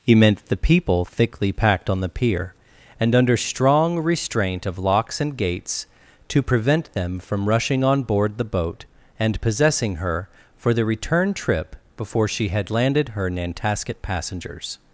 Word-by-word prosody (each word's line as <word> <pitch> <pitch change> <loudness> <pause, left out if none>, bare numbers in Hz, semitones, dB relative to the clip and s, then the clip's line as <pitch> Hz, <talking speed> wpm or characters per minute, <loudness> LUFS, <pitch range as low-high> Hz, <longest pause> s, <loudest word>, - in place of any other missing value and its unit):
He 120 - +6
meant 110 -3 +6
the - - -1
people 95 - +3
thickly 100 0 -1
packed 105 -2 +1
on 95 -1 +1
the 95 -1 -3
pier, 95 -4 -2 0.5
and 115 +1 +2
under 125 -1 +5
strong 150 +9 +3
restraint 115 - -1
of 95 -3 -5
locks 95 - +1
and 145 -1 -2
gates, 90 -7 -3 0.4
to 145 - +3
prevent 135 +5 +1
them 90 -1 -4
from 100 +2 -3
rushing 125 +4 +2
on 135 +1 +3
board 105 -2 0
the 120 - -1
boat 90 -7 -4 0.3
and 110 -3 0
possessing 115 - +2
her 90 +1 -4 0.3
for 120 - +1
the 115 -1 +1
return 165 - 0
trip 80 - -3 0.2
before 110 0 -1
she 110 +1 -2
had 105 -2 -2
landed 135 +5 +2
her 100 -4 -3
Nantasket 90 +4 -4
passengers. 90 -2 -7
110 Hz, 160 wpm, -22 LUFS, 95-130 Hz, 0.5 s, He